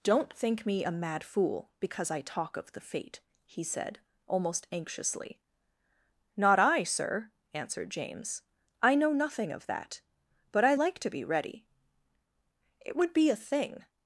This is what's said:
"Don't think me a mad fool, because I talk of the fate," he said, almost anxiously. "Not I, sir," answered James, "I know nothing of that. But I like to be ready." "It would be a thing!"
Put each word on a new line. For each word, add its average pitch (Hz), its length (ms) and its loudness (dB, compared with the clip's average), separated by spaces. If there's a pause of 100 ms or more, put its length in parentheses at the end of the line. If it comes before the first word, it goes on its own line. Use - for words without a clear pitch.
"Don't 226 300 4
think 226 320 -2
me 196 180 0
a 180 100 -2
mad 170 320 -2
fool, - 560 -2
because 185 300 -4
I 156 120 -2
talk - 340 -6
of - 160 -10
the - 80 -12
fate," - 400 -10 (260)
he - 180 -10
said, - 360 -8 (260)
almost 175 460 -2
anxiously. - 680 -8 (1000)
"Not 202 200 8
I, 240 260 4
sir," - 480 -4 (200)
answered - 380 -8
James, - 520 -8 (400)
"I 262 140 6
know 302 160 4
nothing 277 400 -2
of - 140 -10
that. - 340 -8 (520)
But 214 120 6
I 285 100 6
like 302 260 2
to - 120 -4
be 127 140 -8
ready." - 420 -4 (1120)
"It - 160 -10
would 339 200 0
be 311 160 6
a 214 60 2
thing!" - 500 -4 (180)